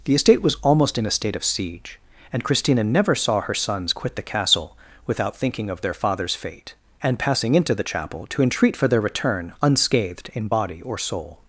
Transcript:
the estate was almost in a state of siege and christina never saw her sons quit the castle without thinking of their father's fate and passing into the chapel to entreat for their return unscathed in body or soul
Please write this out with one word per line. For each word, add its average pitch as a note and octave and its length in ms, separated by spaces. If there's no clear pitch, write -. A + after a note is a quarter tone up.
the C#3 100
estate A3 280
was D#3 200
almost D3 360
in A2 80
a G2+ 40
state G2+ 260
of - 80
siege - 560
and A#2+ 120
christina B2 400
never D#3 300
saw G#2+ 280
her G#2+ 120
sons F#2+ 380
quit - 260
the G#2+ 60
castle F2+ 560
without G#2 300
thinking A#2 340
of F#2 120
their F#2 120
father's F#2+ 420
fate - 400
and B2+ 160
passing B2+ 380
into E3 180
the G#2 100
chapel E2 440
to - 160
entreat G3 320
for C#3 120
their A#2 140
return G#2 520
unscathed B2 680
in G#2+ 160
body G2 360
or A#2+ 160
soul D#2 400